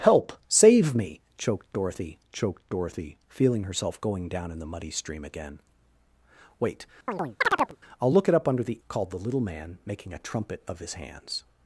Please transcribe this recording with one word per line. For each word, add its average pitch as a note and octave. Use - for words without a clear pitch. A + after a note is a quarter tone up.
"Help! G#3
Save G#3+
me!" F#2
choked -
Dorothy F2+
choked -
Dorothy, F2
feeling B2
herself F#2
going F#2+
down F2
in D#2+
the D#2
muddy D#2+
stream D2+
again. D2
"Wait! -
I'll C3
look F#3+
it E3+
up D#3+
under B2
the," A#2
'Called F#2+
the F#2+
little A#2+
man, E2+
making G2+
a -
trumpet -
of F2
his -
hands. -